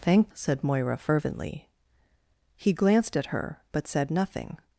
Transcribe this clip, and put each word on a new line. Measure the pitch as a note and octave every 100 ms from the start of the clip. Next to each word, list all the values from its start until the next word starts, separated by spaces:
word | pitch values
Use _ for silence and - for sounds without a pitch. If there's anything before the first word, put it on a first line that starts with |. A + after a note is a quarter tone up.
"Thank," | - G3 G#3+
Said | - - C#3
Moira | C#3+ C3+ B2 B2
fervently. | - D3+ - - - D3 _ _ _ _ _ _ _ _ _ _
He | G3+
glanced | E3+ G3 A3 A3+ D3+
at | -
her | - - D3+ _
but | D3+ -
said | D3+ D3+
nothing. | E3 F#3+ - - - _